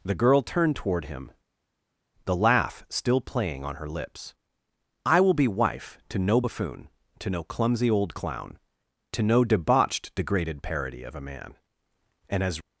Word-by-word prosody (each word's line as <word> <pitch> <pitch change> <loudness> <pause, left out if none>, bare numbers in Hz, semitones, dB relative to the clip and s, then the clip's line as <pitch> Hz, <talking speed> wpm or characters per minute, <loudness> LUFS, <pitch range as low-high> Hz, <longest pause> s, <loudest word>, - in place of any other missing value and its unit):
The 100 +1 -2
girl 135 +4 +6
turned 160 +3 +1
toward 90 -8 -2
him, 70 -3 -11 0.9
the - - 0
laugh - - +3
still 125 +1 +1
playing 90 - -4
on 70 0 -6
her 75 -3 -9
lips. 80 +3 -9 0.7
"I 175 +3 +6
will 185 -1 +5
be 140 -3 +4
wife 115 +1 -2
to - - -4
no 105 +6 +3
buffoon; 105 - -5 0.3
to - - -5
no 85 -3 -3
clumsy 120 +5 0
old 100 -2 +1
clown; - - -8 0.5
to - - -2
no 115 +3 +5
debauched, 110 -9 +2
degraded 80 -7 -2
parody 65 -5 -5
of - - -12
a - - -10
man. 70 -1 -12 0.7
And 95 -1 -1
as 90 -4 -2
100 Hz, 160 wpm, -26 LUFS, 80-120 Hz, 0.9 s, girl